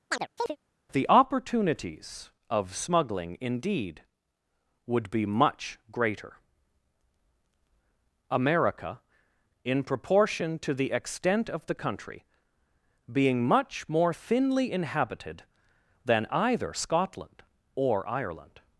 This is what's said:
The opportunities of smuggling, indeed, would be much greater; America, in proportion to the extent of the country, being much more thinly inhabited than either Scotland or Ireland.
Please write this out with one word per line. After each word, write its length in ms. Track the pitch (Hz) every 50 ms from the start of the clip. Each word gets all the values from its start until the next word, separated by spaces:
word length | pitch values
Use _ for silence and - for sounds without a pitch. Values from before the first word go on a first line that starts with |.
| _ _ 311 262 269 - _ - 466 - 403 _ _ _ _ _ _ _
The 160 | - 135 131 -
opportunities 1200 | 202 240 262 - 285 254 254 - - 233 208 170 135 - - 90 78 - - - - - - - _ _ _ _
of 260 | 113 107 98 92 95
smuggling, 640 | - - - 175 170 160 113 104 92 85 85 87 -
indeed, 640 | 127 123 123 123 123 196 208 156 104 87 76 - _ _ _ _ _ _ _ _ _ _ _ _ _ _ _ _ _
would 220 | - 120 120 110 95
be 160 | - 113 104
much 540 | 101 104 113 143 151 - - - - - _ _ -
greater; 460 | 107 120 117 110 101 - - - - - _ _ _ _ _ _ _ _ _ _ _ _ _ _ _ _ _ _ _ _ _ _ _ _ _ _ _ _ _ _ _ _ _ _ _ _ _ _
America, 720 | 143 127 127 139 165 170 135 104 - - - 82 104 - _ _ _ _ _ _ _ _ _ _ _ _
in 220 | _ 127 131 139 131
proportion 760 | - 139 113 - - 185 202 214 208 - - 175 160 160 156
to 160 | - - 143
the 160 | 127 135 123
extent 580 | 110 120 - - - - - 180 196 220 226 -
of 180 | 143 160 -
the 100 | - 165
country, 480 | - - 139 101 - - - 50 - _ _ _ _ _ _ _ _ _ _ _ _ _ _ _ _ _ -
being 360 | 117 139 135 135 127 123 120
much 420 | 127 196 262 269 - - - - -
more 240 | 151 160 175 170
thinly 600 | 160 - - - 226 254 269 269 262 262 262 233
inhabited 720 | 180 185 170 131 120 151 131 110 - - - 80 - - - _ _ _ _ _ _ _ _ _ _ _ _
than 220 | 120 117 110 110 -
either 420 | - 156 202 247 247 156 104 80 -
Scotland 680 | - - - 160 165 190 190 - - 80 - _ - - _ _ _ _ _ _
or 280 | - 135 131 110 98 - -
Ireland. 520 | 117 135 127 92 82 78 71 80 _ - _ _ _